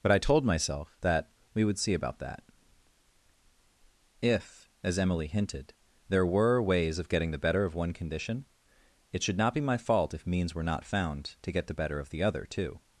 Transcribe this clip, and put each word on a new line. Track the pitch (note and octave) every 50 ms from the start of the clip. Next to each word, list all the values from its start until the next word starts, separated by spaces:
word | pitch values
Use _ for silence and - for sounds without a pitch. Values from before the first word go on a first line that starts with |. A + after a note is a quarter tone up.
But | - G2+
I | G2+ F#2+
told | - - C#3 D#3 C3+
myself | A2+ E2+ D#2+ - - C#2+ D2 D2+ - _ _
that | - F2+ E2 D#2 D2+ _ _ _ _ _ _
we | A2 A2
would | G#2 G2+ -
see | - A2+ F#2+
about | D#2 - B1 - _
that | C2+ - - - _ - _ _ _ _ _ _ _ _ _ _ _ _ _ _ _ _ _ _ _ _ _ _ _ _ _ _ - - _ _ _ _ _ _
If, | - A#2+ A#2 G2+ - - - - - _ _ _ -
as | F#2+ E2+ F#2+
Emily | F#2+ F#2 F2+ E2 D#2
hinted, | D#2 G2+ G#2+ G#2 - - C#2 C2+ - _ _ _ _ _ _ _ -
there | F#2+ F#2+ F#2
were | F2 F2+ G2+ A2 A#2 B2 B2+
ways | A2 F#2+ F#2 F2 E2 D#2+ D#2+ F2+
of | E2
getting | - F2+ E2 E2 E2
the | D#2
better | C#2+ E2 E2 E2 F#2+ G2+
of | F2+ D#2+
one | E2+ E2+ E2+ E2+
condition, | - F2+ D#2 D#2+ D#2 - - A2+ C#3 C#3 _ _ _ _ _ _ _ _ _ _ _ _ _ -
it | - -
should | - F#2+
not | F#2+ A2 A#2 -
be | D#3
my | D3 C#3 B2
fault | A#2+ - - A#2 G2+ D#2+ - -
if | D#2+ -
means | F2 F2 F2+ F2 E2 D#2
were | E2 D#2+
not | E2 D#2+ - -
found | - - G2+ F2+ D#2+ D2 C#2+ C#2 - - _
to | - -
get | F2 F#2 -
the | - D#2
better | D#2+ D#2+ D2+ D2 D2
of | C#2+ -
the | - D#2
other | F#2 A2+ - - -
too. | - - - F#2 D2 - - _ _ _ _